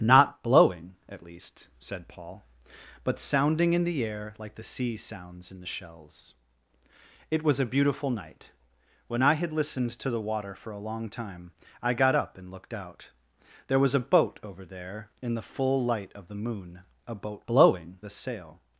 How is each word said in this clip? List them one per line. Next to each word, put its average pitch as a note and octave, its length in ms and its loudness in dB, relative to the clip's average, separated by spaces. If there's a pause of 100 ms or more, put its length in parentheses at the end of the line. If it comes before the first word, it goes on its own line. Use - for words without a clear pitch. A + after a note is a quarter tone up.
"Not C3 380 8
blowing, F#2+ 540 4 (120)
at F#2+ 140 -12
least," - 460 -18 (120)
said F2+ 280 -10
Paul, F2+ 360 -14 (600)
"but - 160 -2
sounding D#3 540 2
in F3 100 2
the E3+ 200 -2
air G#2+ 360 -6
like G#2+ 160 -12
the A2 80 -12
sea A#2+ 340 -4
sounds F2+ 540 -12
in F#2+ 80 -14
the F2+ 80 -14
shells. E2 680 -14 (960)
It D#3 140 -2
was C#3+ 160 2
a C3 80 0
beautiful C#3 420 0
night. F2 420 -6 (560)
When A#2 140 0
I C#3+ 140 6
had D#3 180 -4
listened C#3 380 -2
to - 180 -6
the A#2 120 -2
water G#2 340 -4
for - 160 -12
a G#2 140 -10
long A2+ 260 -6
time, F2+ 400 -10 (320)
I B2 100 2
got C3 220 4
up A#2+ 200 -2
and F#2 140 -14
looked F#2 240 -12
out. F#2 380 -12 (560)
There C3+ 100 2
was C3+ 160 4
a B2+ 140 0
boat - 340 4
over F#2+ 240 -12
there, F#2 460 -12 (100)
in A#2+ 140 -4
the A2+ 100 -8
full C3+ 400 0
light A2 280 -2
of F#2 160 -16
the G#2 60 -10
moon; G2 460 -6 (240)
a A#2 100 -8
boat G#2 300 -10
blowing F#2+ 600 4
a G#2+ 60 -10
sail." F2 500 -8 (180)